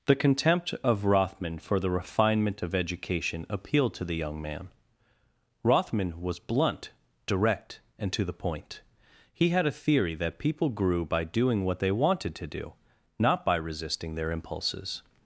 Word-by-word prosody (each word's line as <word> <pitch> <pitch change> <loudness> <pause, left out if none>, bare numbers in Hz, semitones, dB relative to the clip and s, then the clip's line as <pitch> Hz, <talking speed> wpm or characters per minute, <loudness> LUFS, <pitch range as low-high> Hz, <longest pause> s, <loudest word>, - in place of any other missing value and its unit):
The 140 - +8
contempt 155 +5 +3
of 115 -5 +2
Rothman 95 -4 +2
for 100 +3 0
the 95 -1 -1
refinement 105 +3 +1
of 90 - -4
education 90 -2 -2
appealed 120 +6 +1
to 90 - -5
the 85 -1 -3
young 75 -1 -4
man. 75 -1 -8 0.9
Rothman 90 -6 +2
was 90 0 -4
blunt, - - 0 0.4
direct, 105 +2 0 0.2
and - - -3
to - - +1
the - - -5
point: - - -6 0.5
he 170 +1 +3
had 180 -2 +3
a - - +2
theory 140 - +2
that 85 +1 -4
people 155 +1 0
grew 90 -7 0
by 85 +2 0
doing 115 +5 +1
what 90 0 -1
they 95 0 +2
wanted 140 - +1
to - - -8
do, - - -9 0.5
not - - +3
by 90 - +4
resisting 80 0 -4
their 80 0 -2
impulses. 80 -1 -4
95 Hz, 160 wpm, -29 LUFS, 85-120 Hz, 0.9 s, The